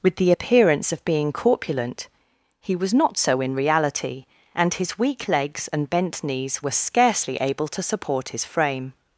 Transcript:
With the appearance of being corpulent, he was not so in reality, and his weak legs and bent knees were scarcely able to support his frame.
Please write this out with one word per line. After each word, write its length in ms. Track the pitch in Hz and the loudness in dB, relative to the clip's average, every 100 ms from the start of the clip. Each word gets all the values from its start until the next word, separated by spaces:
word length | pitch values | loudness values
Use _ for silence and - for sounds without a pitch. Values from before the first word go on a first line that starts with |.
With 120 | 190 | 2
the 160 | - 180 | 2 2
appearance 640 | 175 - 247 196 143 - | 2 4 6 6 4 0
of 120 | 160 | -4
being 280 | - 156 147 | -2 0 0
corpulent, 760 | - - 151 - 135 120 - - _ _ _ _ _ | 0 2 2 -2 -4 -4 -8 -16 _ _ _ _ _
he 140 | - 180 | -6 -2
was 180 | 185 | 2
not 240 | 240 320 202 | 2 2 0
so 240 | - 131 | 0 2
in 120 | 131 | 0
reality, 720 | 135 143 156 151 - 131 131 - _ _ | 0 2 2 2 -2 -8 -8 -16 _ _
and 200 | - 170 | 0 0
his 240 | - 180 - | 0 -6 0
weak 300 | 262 262 - | -2 -2 -2
legs 400 | 156 143 147 - | 0 0 -6 -6
and 200 | 151 143 | -4 0
bent 340 | 175 180 - | 0 -2 -4
knees 420 | 147 131 135 - | -6 -4 -6 -6
were 80 | 143 | -4
scarcely 680 | - - - 247 202 - 131 | -4 -2 2 4 2 -4 -2
able 320 | 135 - 156 | -2 -2 -4
to 140 | - | -4
support 480 | - 214 - 135 123 | -4 -6 -2 -4 -4
his 140 | - | -8
frame. 500 | - - 147 131 131 _ _ | -4 0 0 -2 -8 _ _